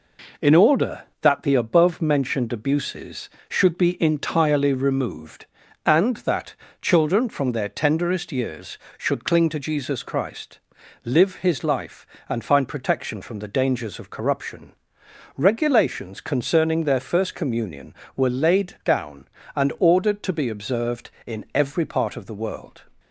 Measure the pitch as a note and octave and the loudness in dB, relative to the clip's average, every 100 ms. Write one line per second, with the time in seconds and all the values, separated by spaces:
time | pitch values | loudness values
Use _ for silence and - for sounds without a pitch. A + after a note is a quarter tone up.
0 | _ - - - D3 D#3 A3+ B3+ A2+ D2 | _ -20 -20 0 4 6 6 4 0 -4
1 | - _ D3+ F3+ D3+ C3+ A2+ E3+ F3 E3 | -14 _ 2 2 2 2 4 4 4 2
2 | D#3 D3 C3 C#3 A#2 A#2 C3+ C#3+ - D2+ | 0 0 0 -2 -2 -4 0 -2 -2 -12
3 | D#2 D#2+ - _ _ - F#3 E3 F3 F3 | -12 -14 -16 _ _ 2 2 4 0 2
4 | D#3+ D3+ - E3 D#3 D3 C#3+ C3 C3+ C3+ | 0 0 -2 0 2 2 2 2 0 0
5 | A#2+ D#2 D#2+ - - _ _ _ - D#3 | -2 -4 -14 -18 -20 _ _ _ 2 4
6 | A3 A#3 - F#2+ - - - _ - E3+ | 2 -2 -2 -2 -4 -20 -20 _ 2 2
7 | D#3 G3 B3+ - C3 A2+ G2+ - D3 D#3+ | 4 0 -2 -2 -2 -2 -4 0 0 2
8 | F3 F3+ - B2+ G#2 D#2 F#2+ - - - | 0 -2 -4 -4 -4 -8 -14 -18 -20 -8
9 | - C3 - E3+ E3 D#3 D3 D3+ B2+ C3 | -4 -4 2 2 2 0 -4 -4 -4 -6
10 | - D3 E2+ - - - _ _ - - | -4 -6 -6 -10 -18 -20 _ _ -20 -14
11 | A#2+ C#3 F#3+ - F#3 D3 D3+ B2+ E2+ - | 0 4 4 2 -2 -2 -2 -4 -6 -16
12 | - - - A#2+ - C#3+ C3 C#3 - C3+ | -20 -20 -6 -6 2 2 2 -4 -2 -2
13 | - G#2+ - G#2+ G#2 C3 C3 A#2+ A2+ - | -4 -10 -8 -8 -4 0 0 0 -4 -10
14 | G2+ - A#2 C#3 - E2+ D#2+ _ _ _ | -12 -4 -2 -2 -6 -14 -18 _ _ _
15 | - - - - E3 A3+ D4+ B3 D#3 - | -20 -20 -18 2 2 2 2 4 2 -4
16 | F#2 F#2+ - C3 - D#3+ D#3+ D#3+ D3+ C3 | -12 -12 -4 -4 2 2 2 0 0 0
17 | - F3 F#3 - D3 A2+ G#2 C#2+ D2 - | 0 -2 -2 -4 -4 -2 -4 -8 -14 -18
18 | - - C3 B2 D#3 G3 F#3 - - B2+ | -14 -2 0 2 2 2 -2 -6 0 0
19 | D2+ C#2+ - - - - C#3 D#3 E3+ F3+ | -2 -16 -20 -20 -10 -2 -2 2 4 4
20 | G3+ G#3 - D#3+ B2+ G#2+ - A#2+ A#2+ A#2+ | 2 -2 -4 -4 -4 -4 -4 -2 -2 -4
21 | - _ - G#2+ - C#3+ C#3 F3 D3 C3+ | -10 _ -10 -10 -4 -2 0 -2 -2 -2
22 | A2+ A#2 G2 G#2 A2 D#2+ - - - _ | -2 -4 -10 -8 -6 -8 -12 -20 -20 _
23 | _ | _